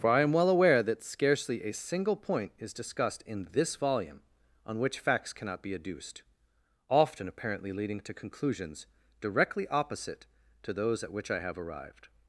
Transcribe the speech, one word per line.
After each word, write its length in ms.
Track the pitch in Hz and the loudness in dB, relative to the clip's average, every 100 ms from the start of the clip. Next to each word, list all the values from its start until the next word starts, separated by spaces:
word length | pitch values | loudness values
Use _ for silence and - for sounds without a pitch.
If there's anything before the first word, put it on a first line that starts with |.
For 80 | 113 | 6
I 120 | 123 | 6
am 120 | 147 | 6
well 160 | 160 180 | 6 6
aware 320 | 180 180 127 | 6 8 6
that 220 | 107 110 | 4 -2
scarcely 600 | - - 139 143 - 117 | -6 0 2 4 0 -4
a 100 | 107 | -4
single 420 | - - 180 196 | -6 -4 -2 0
point 380 | 202 - 160 98 _ | -2 -2 -2 -2 _
is 160 | 110 | -12
discussed 480 | - 113 - 120 - - | -10 -8 -2 -2 -2 -10
in 220 | 104 85 | -8 0
this 240 | 104 165 | 0 0
volume 460 | - 139 127 80 71 _ _ _ _ | 0 0 0 -2 -12 _ _ _ _
on 140 | - 110 | -8 -2
which 200 | 131 - | -2 0
facts 320 | - 120 - | 2 2 0
cannot 300 | - 107 90 | -8 -8 -6
be 140 | 98 | -6
adduced, 480 | 95 87 78 - - _ _ _ _ _ _ _ | -6 -6 -10 -12 -18 _ _ _ _ _ _ _
often 380 | 139 156 - 92 | 4 4 0 -10
apparently 460 | - 113 98 98 | -6 -6 -4 -6
leading 260 | 95 104 104 | -6 -4 -6
to 120 | - | -10
conclusions 720 | 87 - - 147 104 82 78 - _ _ _ | -12 -12 -4 -2 -2 -6 -12 -18 _ _ _
directly 480 | 107 104 185 208 196 | -2 2 2 0 -2
opposite 580 | 143 147 107 - - - _ _ _ | -2 -2 -8 -8 -12 -16 _ _ _
to 80 | - | -8
those 320 | 98 113 110 | -4 -2 -2
at 80 | - | -4
which 180 | 101 - | -8 -4
I 120 | 95 | -4
have 160 | 90 87 | -4 -6
arrived. 500 | 82 73 69 - - _ | -8 -10 -12 -18 -20 _